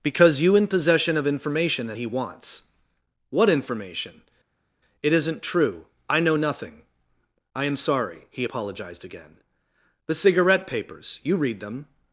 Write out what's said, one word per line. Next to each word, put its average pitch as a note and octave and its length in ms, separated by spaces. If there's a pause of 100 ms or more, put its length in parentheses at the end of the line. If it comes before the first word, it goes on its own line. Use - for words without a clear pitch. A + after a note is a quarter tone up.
"Because D3+ 380
you F3+ 140
in G#3 120
possession E3 500
of C#3+ 100
information C#3+ 600
that A2 100
he A#2 100
wants." A2+ 560 (680)
"What G3+ 200
information? A2 720 (800)
It D3+ 100
isn't D#3 300
true. G#2+ 440 (220)
I D3+ 120
know D#3+ 160
nothing." B2 480 (720)
"I C3+ 100
am C#3+ 120
sorry," A2 540
he B2 140
apologized G2+ 600
again. E2 340 (720)
"The D#3+ 60
cigarette F#3 540
papers. - 560
You F3 120
read B2 240
them." A2+ 280 (240)